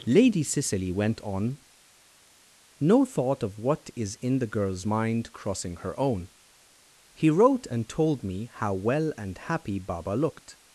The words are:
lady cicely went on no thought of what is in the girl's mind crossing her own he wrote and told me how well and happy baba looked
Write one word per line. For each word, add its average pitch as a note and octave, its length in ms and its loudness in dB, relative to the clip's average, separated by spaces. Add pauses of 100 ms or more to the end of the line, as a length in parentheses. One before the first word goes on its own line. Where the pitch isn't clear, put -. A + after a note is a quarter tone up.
lady F3+ 340 6
cicely F#2+ 500 0
went G#2 300 0
on G#2 380 -4 (1200)
no A3 240 6
thought C3+ 380 -2
of G#2 160 -4
what B2 380 -2
is G#2 200 -6
in B2+ 220 0
the B2+ 80 0
girl's G2 400 -4
mind A2+ 480 0
crossing F#2 460 -8
her - 200 -8
own A2+ 300 -2 (840)
he D#3 180 4
wrote A#3+ 360 4
and A#2 220 -4
told D#3 360 0
me G2 320 -6
how G#2 180 -2
well C3+ 460 0
and G2 180 -8
happy G#2+ 420 -6
baba F#2 360 -6
looked - 420 -4 (180)